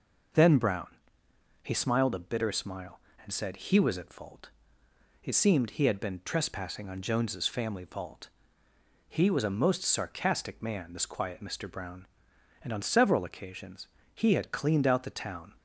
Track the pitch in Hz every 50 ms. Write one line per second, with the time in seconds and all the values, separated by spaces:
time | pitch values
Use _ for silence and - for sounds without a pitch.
0 | _ _ _ _ _ _ _ 156 160 175 156 123 110 104 92 87 82 - - _
1 | _ _ _ _ _ _ _ _ _ _ _ _ _ - - - - 123 120 127
2 | 135 131 110 90 85 _ 117 113 113 107 95 - - 101 95 95 92 90 - -
3 | _ _ _ - - 104 95 - 110 95 92 - - - 185 208 170 123 90 90
4 | 82 - - - 80 - - - - - _ _ _ _ _ _ _ _ _ _
5 | _ _ _ _ - 139 123 - - 208 185 139 120 107 - - 143 123 104 98
6 | - 101 92 90 _ - - 160 156 - - 104 95 - - - 107 95 92 95
7 | 92 - 113 117 117 110 113 92 - - - 123 113 110 104 92 90 - - 101
8 | 90 80 - _ - - _ _ _ _ _ _ _ _ _ _ _ _ _ _
9 | _ _ - - 170 202 190 139 107 101 98 104 139 185 180 - - - - -
10 | 92 - _ - - 185 170 - - 107 - - - 113 107 98 85 85 87 85
11 | - - - - 101 92 90 - 101 95 - - - 92 - 95 90 87 90 92
12 | 95 _ _ _ _ _ _ _ _ _ _ _ - 131 113 104 107 - - 226
13 | 247 202 170 107 90 85 - - - 92 92 - - 95 92 - - _ _ _
14 | _ _ _ - - 226 185 113 92 - - - - 147 160 151 131 135 127 127
15 | - 110 - - - 107 90 85 82 101 - _